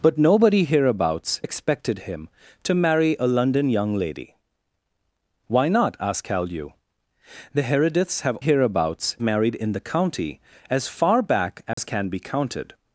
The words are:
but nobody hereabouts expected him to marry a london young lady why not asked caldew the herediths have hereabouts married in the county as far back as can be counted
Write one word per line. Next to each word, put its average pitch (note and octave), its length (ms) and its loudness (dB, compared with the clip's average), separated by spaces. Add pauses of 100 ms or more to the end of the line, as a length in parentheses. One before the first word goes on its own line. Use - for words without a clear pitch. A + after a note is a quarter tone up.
but D#3 160 4
nobody G3 460 4
hereabouts A#2+ 760 0
expected - 640 -4
him D#2+ 220 -10 (340)
to F#3 100 -2
marry D#3+ 460 2
a B2+ 80 0
london C3 420 2
young G#2 280 0
lady D2 380 -6 (1120)
why B2+ 180 4
not F#3+ 320 0
asked G2+ 300 -4
caldew F2 400 -4 (840)
the C#3+ 100 0
herediths D3+ 580 0
have B2 180 -2
hereabouts A2 840 0
married A2+ 340 2
in A2 160 -4
the G2+ 200 -8
county D#3 500 -4 (280)
as C3 200 -2
far G#3+ 320 2
back G2 440 -2
as - 200 -6
can G2+ 240 -4
be F#2 100 -4
counted C3+ 540 -6 (220)